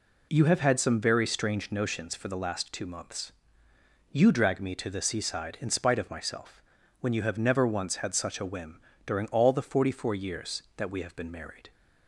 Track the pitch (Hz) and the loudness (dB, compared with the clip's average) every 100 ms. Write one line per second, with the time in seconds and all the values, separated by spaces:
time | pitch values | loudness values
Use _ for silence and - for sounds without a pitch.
0 | _ _ _ 156 151 175 143 127 131 113 | _ _ _ 4 6 6 4 4 4 4
1 | 113 117 110 - 107 104 - 104 104 - | 4 4 2 0 -2 -2 -4 -2 -2 -4
2 | 82 - 104 92 90 85 - - 92 85 | -8 -10 -8 -6 -6 -6 -8 -8 -10 -10
3 | - - - _ _ _ _ _ _ _ | -12 -12 -12 _ _ _ _ _ _ _
4 | _ 139 214 120 104 92 95 90 107 95 | _ 6 6 6 2 2 -6 -6 -6 -4
5 | - 113 - 87 82 - 117 - 127 120 | -4 -4 -4 -6 -8 -8 -4 0 2 0
6 | 92 - - - - - _ _ _ _ | -2 -8 -8 -10 -16 -20 _ _ _ _
7 | 127 113 107 104 113 131 123 107 92 - | -2 0 0 0 2 4 2 0 -4 -4
8 | 101 - 101 - 95 95 80 85 - _ | -2 -2 -4 -6 -8 -8 -12 -18 -20 _
9 | - 101 110 113 123 135 - 135 135 - | -4 -4 0 6 6 6 0 2 2 0
10 | 120 101 95 85 - - _ - 98 95 | -4 -2 -4 -8 -8 -10 _ -8 -6 -4
11 | 85 - 82 82 73 - - _ _ _ | -8 -10 -10 -10 -14 -16 -20 _ _ _